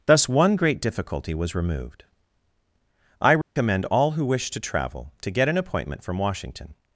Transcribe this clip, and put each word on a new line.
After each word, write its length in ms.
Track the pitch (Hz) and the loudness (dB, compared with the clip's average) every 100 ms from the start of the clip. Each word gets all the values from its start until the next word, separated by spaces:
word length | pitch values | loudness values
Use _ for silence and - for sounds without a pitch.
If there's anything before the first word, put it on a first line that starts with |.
| - | 6
Thus 200 | 151 - | 4 6
one 280 | 131 185 | 4 4
great 260 | 202 165 127 | 4 2 0
difficulty 520 | 117 - - 73 - | -2 -4 -6 -6 -4
was 220 | 80 85 | -4 -2
removed. 500 | 90 85 73 62 - _ _ _ _ _ _ _ _ _ _ _ _ | -2 -2 -4 -8 -16 _ _ _ _ _ _ _ _ _ _ _ _
I 140 | 127 | 4
recommend 500 | 156 - - 117 95 | 4 2 -2 2 0
all 260 | 95 113 147 | 2 2 2
who 140 | 156 | 0
wish 240 | 131 127 - | -2 -2 -2
to 80 | 110 | -8
travel 520 | - 82 64 64 62 _ | -4 -4 -4 -8 -14 _
to 80 | 101 | -6
get 200 | 101 135 | 0 0
an 80 | 180 | 0
appointment 460 | 180 90 71 71 | -2 -6 -4 -8
from 140 | - 92 | -6 -2
Washington. 560 | 101 95 - - 76 - _ | -2 -2 -10 -12 -16 -20 _